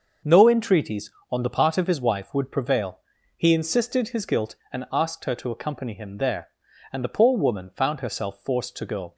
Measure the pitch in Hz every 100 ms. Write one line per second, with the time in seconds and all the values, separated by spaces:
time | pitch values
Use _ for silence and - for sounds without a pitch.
0 | _ _ 147 175 233 233 - 180 - 104
1 | - _ _ 123 120 - 156 185 175 151
2 | 120 101 - 139 135 - 120 127 98 -
3 | _ _ _ _ 165 165 160 247 226 254
4 | 233 233 - 120 107 - _ 127 127 139
5 | 160 - - 123 127 117 151 147 123 98
6 | 104 101 131 95 - _ _ _ - 131
7 | 123 - 240 247 139 104 92 - 139 151
8 | 117 - 101 - - 123 - - 110 104
9 | 87